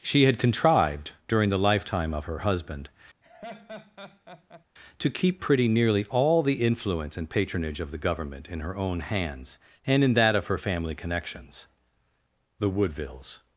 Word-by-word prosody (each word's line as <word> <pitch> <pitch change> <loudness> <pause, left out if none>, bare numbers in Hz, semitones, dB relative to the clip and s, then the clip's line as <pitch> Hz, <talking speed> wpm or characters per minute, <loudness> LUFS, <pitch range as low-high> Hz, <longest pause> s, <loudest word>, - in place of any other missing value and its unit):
She 140 -1 +5
had 135 -4 +5
contrived, 110 - +3 0.2
during 110 -2 +2
the 95 -1 +1
lifetime 95 -5 +1
of 75 0 -6
her 80 - -7
husband, 85 -7 -4 2.1
to 150 - +1
keep 180 +7 0
pretty 125 -5 +3
nearly 110 -2 +3
all 150 +8 +3
the 140 -3 0
influence 100 -10 -2
and 80 -2 -8
patronage 85 -7 -2
of 80 -3 -8
the 80 - -10
government 75 -6 -5
in 85 -3 -8
her 90 +4 -7
own 95 -3 -3
hands 75 -7 -6 0.3
and 135 +1 +4
in 125 -3 +4
that 110 -2 +6
of 100 -4 0
her - - -2
family 85 -5 -4
connections, 85 +2 -8 0.9
the 100 - 0
Woodvilles. 75 -10 -5
95 Hz, 150 wpm, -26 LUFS, 80-115 Hz, 2.1 s, that